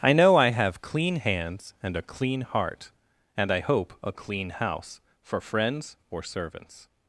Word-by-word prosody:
I 135 - +8
know 180 +4 +10
I 140 -8 +8
have 100 -6 0
clean 170 +3 0
hands 95 - -3
and 95 -3 -4
a 85 - -2
clean 130 +5 -3
heart, 110 -7 -3 0.5
and 100 -2 +1
I 90 - +2
hope - - 0
a - - -5
clean 100 -2 -6
house 85 - -5 0.2
for - - -4
friends 120 +8 -2
or - - -7
servants. - - -10
110 Hz, 170 wpm, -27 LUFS, 95-135 Hz, 0.5 s, know